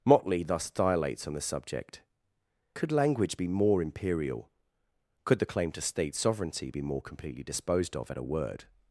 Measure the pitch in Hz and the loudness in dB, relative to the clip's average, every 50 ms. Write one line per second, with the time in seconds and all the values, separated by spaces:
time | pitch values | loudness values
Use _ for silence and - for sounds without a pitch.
0 | _ 123 143 - - 95 92 87 87 78 90 82 - - _ - 95 92 92 85 | _ 8 8 8 8 0 -2 -2 0 -2 -2 -2 -2 -6 _ 2 4 4 4 2
1 | 76 69 58 - - - 73 73 - - - 69 - - - 60 - - - - | 0 -2 -4 -6 -8 -8 -6 -6 -6 -4 -6 -6 -6 -6 -8 -8 -8 -10 -18 -20
2 | _ _ _ _ _ _ _ _ _ _ _ _ _ _ _ - - 151 156 147 | _ _ _ _ _ _ _ _ _ _ _ _ _ _ _ -6 -4 0 2 2
3 | 143 147 147 113 101 80 - - 92 87 90 98 101 104 101 90 82 78 - - | 4 2 4 2 2 0 0 -4 -2 -2 2 4 4 6 6 4 2 -2 -4 -4
4 | 101 92 87 82 76 65 60 57 - _ _ _ _ _ _ _ _ _ _ _ | -2 -2 0 0 0 -2 -4 -6 -10 _ _ _ _ _ _ _ _ _ _ _
5 | _ _ _ _ _ - 127 101 104 - - 101 87 82 - 78 - - - - | _ _ _ _ _ 2 4 4 4 -2 0 -2 -2 -2 -4 -4 -6 -4 -2 -2
6 | 82 73 - - - 113 110 107 92 80 - - - 65 - 71 71 71 69 69 | -4 -2 -4 0 0 0 0 0 -4 -6 -6 -8 -8 -6 -6 -4 -4 -2 -4 -4
7 | - - 76 - - 78 62 62 65 - 73 - - - 87 90 90 - - 71 | -6 -8 -14 -10 -10 -10 -10 -10 -10 -8 -10 -6 -2 0 0 0 0 -2 -4 -8
8 | 58 - 62 64 60 64 76 80 78 50 50 - - - _ _ _ _ | -8 -6 -8 -8 -6 -4 -2 -2 -2 -4 -6 -10 -14 -20 _ _ _ _